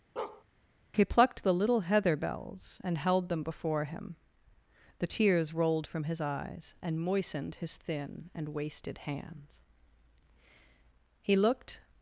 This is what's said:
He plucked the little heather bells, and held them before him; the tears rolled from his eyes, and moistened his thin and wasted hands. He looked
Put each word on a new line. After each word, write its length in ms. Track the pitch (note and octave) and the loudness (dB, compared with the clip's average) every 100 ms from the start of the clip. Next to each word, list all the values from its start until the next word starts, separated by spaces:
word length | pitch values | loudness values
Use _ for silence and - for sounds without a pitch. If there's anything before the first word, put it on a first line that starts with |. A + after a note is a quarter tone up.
| _ A#4+ A4 - _ _ _ _ _ | _ -8 -8 -10 _ _ _ _ _
He 80 | - | 2
plucked 400 | G3+ - B3+ - | 4 6 6 4
the 100 | G3 | 0
little 280 | F3+ G#3+ A#3 | 2 4 2
heather 340 | E3+ G#3 G3 | 4 4 4
bells, 680 | D3+ - - - F#3+ - - | 0 -2 -4 -8 -10 -12 -6
and 160 | F#3 E3 | -2 0
held 300 | D#3+ F#3 F3+ | 2 2 2
them 140 | E3+ | -4
before 420 | D#3+ - E3 D3+ | -4 -4 -2 -2
him; 300 | D3 D#3 - E3 _ _ _ _ _ _ - _ | -2 -8 -10 -14 _ _ _ _ _ _ -20 _
the 80 | F3 | -4
tears 440 | - G#3+ F3 D#3 | 2 4 4 2
rolled 360 | E3 D#3+ D#3+ D#3 | 2 2 2 -2
from 160 | D#3+ | -4
his 180 | D3+ E3 | -4 -2
eyes, 540 | D3 C#3 - - - - | -2 -2 -6 -10 -14 -8
and 180 | F3 D#3+ | -4 -2
moistened 540 | F3 G3 F3+ D3 D#3+ | 0 0 0 -4 -6
his 220 | - E3+ - | -6 -6 -6
thin 520 | - D3+ C#3 - E3+ | -4 -4 -6 -10 -12
and 140 | F3 D3 | -8 -6
wasted 500 | D3+ D3+ - - - | -4 -6 -6 -8 -8
hands. 640 | - C#3+ - D3+ C#3+ - _ _ - _ _ _ _ _ _ - - _ _ _ _ _ | -6 -6 -8 -16 -18 -20 _ _ -20 _ _ _ _ _ _ -20 -20 _ _ _ _ _
He 160 | - | 2
looked 460 | G3 G#3+ C4+ - - _ _ | 4 4 2 -6 -12 _ _